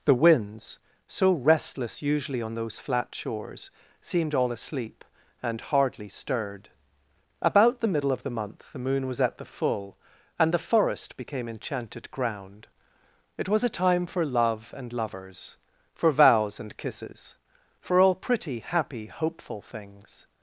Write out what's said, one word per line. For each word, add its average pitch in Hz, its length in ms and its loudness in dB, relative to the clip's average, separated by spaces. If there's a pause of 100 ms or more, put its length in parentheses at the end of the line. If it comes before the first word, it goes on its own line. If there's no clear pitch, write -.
The 143 100 6
winds, 120 640 2 (280)
so - 240 2
restless 139 680 0
usually 143 400 -2
on 113 140 -6
those 113 240 -6
flat 123 340 -4
shores, 110 560 -8 (320)
seemed 160 320 -2
all 127 180 2
asleep, 120 540 -6 (380)
and 117 180 -2
hardly 135 480 0
stirred. 101 600 -4 (680)
About 220 420 4
the 226 60 0
middle 143 280 2
of 123 100 -4
the 131 80 -4
month 110 400 -6
the 127 80 -8
moon 135 280 0
was 123 120 -4
at 123 200 0
the 127 60 -10
full, 104 520 -4 (420)
and 160 140 4
the 165 60 0
forest 147 580 0
became 127 320 -6
enchanted 113 600 -8
ground. 104 580 -6 (680)
It 175 120 -4
was 214 160 2
a 240 40 0
time 180 380 2
for 170 180 -2
love 117 520 0
and 123 160 -8
lovers, 98 640 -6 (380)
for 160 180 2
vows 120 480 6
and 107 160 -10
kisses, - 580 -10 (460)
for 180 180 2
all 185 160 6
pretty, 156 460 -2
happy, 147 460 -2
hopeful 127 540 -4
things. 101 680 -14 (140)